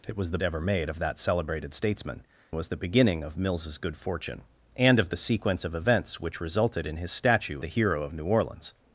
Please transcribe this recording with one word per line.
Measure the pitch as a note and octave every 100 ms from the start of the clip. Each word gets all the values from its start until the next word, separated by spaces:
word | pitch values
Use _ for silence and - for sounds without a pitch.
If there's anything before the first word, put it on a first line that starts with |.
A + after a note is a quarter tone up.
| -
It | G2
was | F2+
the | E2+
ever | F2+ D#2+
made | F2 F#2+ D2+
of | D#2+
that | D#2+ -
celebrated | - F2 D#2 D#2+ C#2
statesman, | - G#2+ G2+ D2 A#1+ - _ _
was | D#2+ F2
the | D#2+
beginning | F2 G#2+ A#2+ E2
of | D2+ D#2+
Mills's | F#2+ E2+ D#2+ D#2
good | F2 D2+
fortune, | G#2 E2 - A#1+ - _ _ -
and | B2+ A#2+
of | F2+
the | -
sequence | - A2+ G#2+ F2+
of | E2+
events | E2 G2 A2 - -
which | E2 -
resulted | E2 G2 A#2 - D#2
in | D#2
his | F2
statue | - B2 A2+ - C#2+
the | D#2+
hero | - G#2+ D2+
of | D2
New | D#2 D#2+
Orleans. | A2 D#2+ E2 - _ _